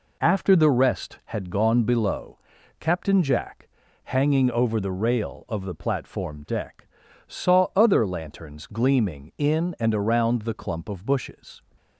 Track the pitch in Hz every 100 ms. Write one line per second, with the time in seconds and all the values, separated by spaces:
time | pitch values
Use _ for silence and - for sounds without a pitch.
0 | _ _ 143 190 - 180 156 123 127 92
1 | - - - 107 92 98 110 120 110 120
2 | 104 71 55 - _ _ _ _ 156 175
3 | - 196 139 113 65 - - _ _ _
4 | - 131 143 139 127 117 123 110 95 92
5 | 113 123 82 67 - 107 95 85 117 92
6 | - 110 87 76 76 113 78 - _ _
7 | _ - _ - - 180 185 - 226 160
8 | 101 87 78 - 78 76 - 101 127 139
9 | 104 71 71 - 147 156 175 - 113 107
10 | 104 117 117 120 107 110 - 85 85 95
11 | 104 139 - - - - _ _ _